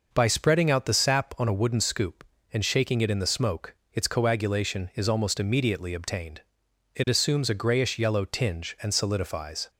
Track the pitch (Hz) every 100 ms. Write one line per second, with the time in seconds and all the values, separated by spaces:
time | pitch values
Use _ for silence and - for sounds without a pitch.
0 | _ - 117 - - 160 165 135 - 110
1 | - 135 - - 117 98 110 117 - -
2 | 95 - - _ _ 110 - 135 127 120
3 | 110 101 90 - 120 85 - _ _ -
4 | - - 117 117 104 101 101 98 92 -
5 | 104 110 104 - 101 131 120 90 90 87
6 | 82 95 82 78 _ _ _ _ _ -
7 | 123 117 - 147 127 101 117 123 127 -
8 | 113 107 95 - 104 82 85 - 107 -
9 | 101 101 90 80 76 78 -